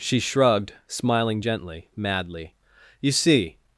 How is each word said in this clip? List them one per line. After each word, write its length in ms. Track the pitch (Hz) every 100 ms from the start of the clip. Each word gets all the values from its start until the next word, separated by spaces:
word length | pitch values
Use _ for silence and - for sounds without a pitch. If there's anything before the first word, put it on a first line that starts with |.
She 160 | - 123
shrugged, 540 | - 135 131 104 101 - _
smiling 560 | - 123 117 113 107
gently, 480 | 113 110 87 80 - -
madly. 580 | 101 95 87 85 82 _ _ _ - _
"You 100 | 139
see..." 480 | 139 170 139 82 _ _